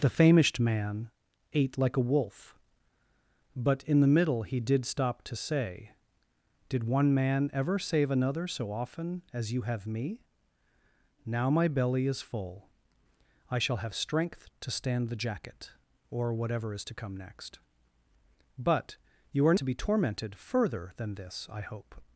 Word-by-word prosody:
The 140 - +5
famished 165 -3 +8
man 110 -1 -1 0.4
ate 135 -4 +1
like 130 0 +2
a 130 -3 +2
wolf; 130 -7 -1 1.0
but 135 +2 +1
in 145 +1 +4
the 140 0 +7
middle 155 -8 +4
he 125 +4 -3
did 130 +3 +2
stop 125 0 -2
to 120 - -8
say, 110 - -4 0.8
"Did 125 -3 -1
one 140 +4 +4
man 135 +1 +2
ever 140 +9 0
save 155 -7 +1
another 135 +6 0
so 120 -11 -4
often 165 +11 -6
as 120 -3 -4
you 125 - 0
have 115 -5 -5
me! 125 - -5 1.0
Now 120 +2 0
my 165 +3 +5
belly 130 -3 +1
is 135 -1 -1
full 95 -3 -9 0.8
I 125 - +1
shall 120 -2 0
have 110 - -7
strength 160 +3 -2
to 125 - -6
stand 125 -1 -1
the 120 -3 -6
jacket, 110 - -7 0.4
or 120 -1 -2
whatever 115 -1 -3
is 100 - -7
to 115 - -10
come 105 -5 -9
next." 95 0 -13 1.0
"But - - 0 0.3
you 140 +1 +3
are 170 +4 +7
to 140 - -1
be 130 -1 -1
tormented 125 - -1
further 195 - -1
than 105 -4 -6
this, 95 -2 -10
I 105 -1 -8
hope?" 105 0 -13
125 Hz, 155 wpm, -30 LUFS, 115-140 Hz, 1.0 s, famished